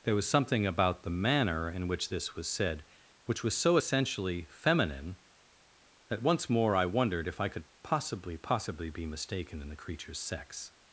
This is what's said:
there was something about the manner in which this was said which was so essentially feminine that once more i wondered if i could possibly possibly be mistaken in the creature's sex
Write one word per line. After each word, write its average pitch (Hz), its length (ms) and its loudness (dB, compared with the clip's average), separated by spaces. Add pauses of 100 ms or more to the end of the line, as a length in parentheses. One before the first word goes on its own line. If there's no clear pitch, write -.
there 110 120 4
was 101 120 2
something 123 380 4
about 92 380 2
the 90 80 -4
manner 90 580 2
in 90 180 -4
which 90 220 -2
this - 260 -6
was 82 140 -6
said 82 340 -2 (420)
which - 180 -2
was 110 120 0
so 170 220 4
essentially 98 720 0
feminine 90 720 0 (920)
that 107 160 -4
once 156 260 2
more 113 280 4
i 92 80 6
wondered 90 420 2
if 90 140 -6
i 101 80 0
could 85 160 -8 (180)
possibly 92 540 -4
possibly 85 540 -4
be 82 140 -6
mistaken 80 560 -8
in 71 60 -10
the 76 80 -10
creature's - 460 -10
sex - 500 -10 (220)